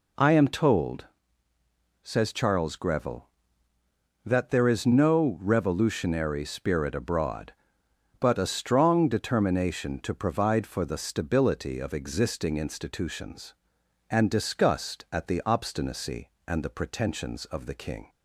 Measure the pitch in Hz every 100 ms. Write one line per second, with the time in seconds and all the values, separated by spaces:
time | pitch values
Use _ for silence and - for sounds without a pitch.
0 | _ - 139 156 139 - 156 98 65 64
1 | - _ _ _ _ _ _ _ _ _
2 | - 117 110 - 113 95 80 - 92 76
3 | 69 60 _ _ _ _ _ _ _ _
4 | _ _ - 123 - 131 123 117 123 123
5 | 156 165 151 82 95 113 92 87 110 -
6 | 92 82 78 73 73 - 104 85 71 67
7 | 62 85 73 53 50 _ _ _ _ _
8 | _ _ 127 117 92 - - 127 165 170
9 | 156 110 - 117 101 90 90 82 73 69
10 | - 85 95 80 104 113 101 - 78 76
11 | - - 76 131 127 73 69 64 65 76
12 | 71 78 120 - 85 76 78 - 82 -
13 | 85 - - - - _ _ _ _ _
14 | _ 113 117 110 - - 165 76 - -
15 | - 85 - 90 - 117 - - 67 60
16 | - 58 - _ - 85 69 - 76 -
17 | 110 - 60 58 - 73 62 69 - 58
18 | - _